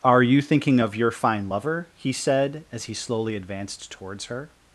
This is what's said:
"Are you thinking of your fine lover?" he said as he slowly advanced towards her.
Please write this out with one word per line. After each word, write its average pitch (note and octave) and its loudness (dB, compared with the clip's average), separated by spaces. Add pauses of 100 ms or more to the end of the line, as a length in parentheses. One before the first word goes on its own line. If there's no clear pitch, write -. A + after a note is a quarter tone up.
"Are B2+ 8
you C3 6
thinking C#3+ 4
of G#2+ 2
your A2+ 2
fine G#2+ -2
lover?" D3 -4
he C3+ -4
said C#3 -2
as A#2 -10
he A2 -10
slowly A2 -4
advanced G2 -10
towards G2 -12
her. C3+ -10 (240)